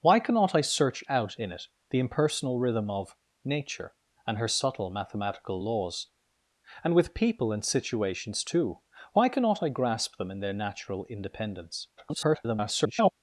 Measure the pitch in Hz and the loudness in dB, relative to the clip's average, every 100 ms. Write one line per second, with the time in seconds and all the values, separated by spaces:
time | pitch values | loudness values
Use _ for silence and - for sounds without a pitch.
0 | 160 220 - 233 190 160 139 - 139 - | 8 6 6 4 6 4 2 4 2 2
1 | - 135 117 - 104 90 - _ _ 131 | 0 0 0 -4 -6 -6 -14 _ _ 0
2 | 127 - 147 - 135 123 123 113 104 98 | 2 2 2 2 -2 0 2 2 0 -4
3 | 95 - _ _ 135 147 139 - - _ | -6 -14 _ _ -4 -4 -4 -10 -12 _
4 | _ _ - 107 113 - 135 - 95 101 | _ _ -4 -2 0 0 0 -2 -4 -4
5 | 98 104 101 - - 92 101 113 90 - | -6 -4 -4 -4 -6 -4 -2 -2 -4 -6
6 | - _ _ _ _ _ - - 165 170 | -12 _ _ _ _ _ -20 -8 2 2
7 | 170 - 233 226 117 107 - 131 - 113 | 2 0 0 2 -2 -2 0 -2 -2 -2
8 | 98 92 - - - 170 123 85 _ - | -2 -2 -6 -8 -2 0 0 -4 _ -20
9 | - - 247 262 233 202 160 127 123 113 | 0 2 4 2 0 2 -2 0 -2 -2
10 | - - 92 98 98 101 104 - - 95 | -4 -6 -8 -4 -4 -4 -6 -8 -8 -8
11 | - 107 98 - 107 90 82 - - - | -8 -8 -8 -6 -8 -8 -12 -14 -14 -20
12 | - - 151 156 117 110 104 - 110 - | -10 -2 0 0 0 -2 -2 0 0 4
13 | 220 _ | 2 _